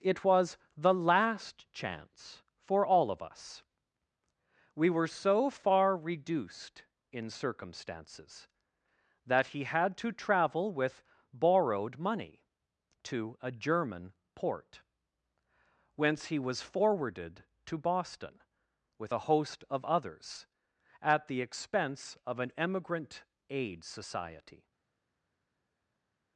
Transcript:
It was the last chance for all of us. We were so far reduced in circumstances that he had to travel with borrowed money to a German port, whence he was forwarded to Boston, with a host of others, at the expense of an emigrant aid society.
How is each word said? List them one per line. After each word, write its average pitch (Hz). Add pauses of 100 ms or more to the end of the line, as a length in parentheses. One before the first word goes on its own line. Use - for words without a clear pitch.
It 185
was 185 (180)
the 180
last 185
chance - (160)
for 196
all 165
of 92
us. - (1080)
We 156
were 165
so 214
far 190
reduced 156 (260)
in 113
circumstances 87 (800)
that 127
he 143
had 175
to 233
travel 180
with 131 (280)
borrowed 127
money 160 (600)
to 117
a 127
German 117 (200)
port, - (1120)
whence 151
he 156
was 127
forwarded 127 (240)
to 165
Boston, 170 (580)
with 107
a 113
host 151
of 135
others, 117 (540)
at 151
the 127
expense 139 (100)
of 123
an 123
emigrant 170 (240)
aid 110
society. 85 (1700)